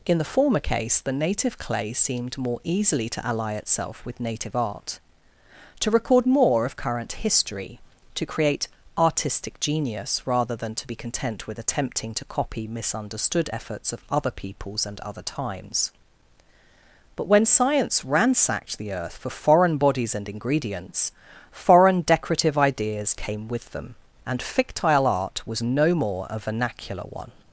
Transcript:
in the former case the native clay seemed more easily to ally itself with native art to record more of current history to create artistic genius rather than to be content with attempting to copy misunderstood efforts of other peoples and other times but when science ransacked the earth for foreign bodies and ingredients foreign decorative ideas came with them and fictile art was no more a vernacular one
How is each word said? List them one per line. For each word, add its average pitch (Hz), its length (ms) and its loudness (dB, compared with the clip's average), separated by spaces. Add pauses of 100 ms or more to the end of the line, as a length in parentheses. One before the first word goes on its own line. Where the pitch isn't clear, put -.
in 175 100 4
the 160 80 0
former 262 340 4
case 113 400 0
the - 120 -4
native 170 480 -2
clay 110 340 -4
seemed 123 440 -4
more 123 260 -2
easily 170 460 0
to - 180 -6
ally 110 260 -2
itself - 500 -6
with 120 160 -10
native 117 360 -6
art 113 440 -4 (800)
to 214 120 0
record 240 340 4
more 202 400 4
of 135 100 -6
current 120 360 -4
history - 680 -2 (360)
to - 100 -2
create 147 420 0 (300)
artistic - 600 0
genius 135 680 -2
rather 123 300 0
than 110 200 -6
to - 120 -6
be 117 80 -6
content 117 500 -6
with 110 140 -8
attempting 113 560 -4
to - 100 -8
copy - 420 -4
misunderstood 110 840 -4
efforts - 400 -8
of - 180 -10
other 139 220 0
peoples - 540 -8
and 104 160 -8
other 104 200 -10
times 101 680 -6 (1300)
but - 100 -4
when 208 180 8
science 262 600 2
ransacked 160 720 2
the 104 160 -6
earth 87 280 -6
for 127 80 -6
foreign 160 480 6
bodies 131 380 4
and 101 140 -4
ingredients 104 840 -4 (400)
foreign 185 500 8
decorative 160 560 2
ideas 107 560 0
came 107 360 -6
with 120 240 -6
them 80 220 -10 (300)
and 123 160 -4
fictile 147 680 2
art 95 380 -2
was 113 160 -4
no 143 320 2
more 104 360 -2
a 110 100 -6
vernacular 110 640 -6
one - 300 -12 (200)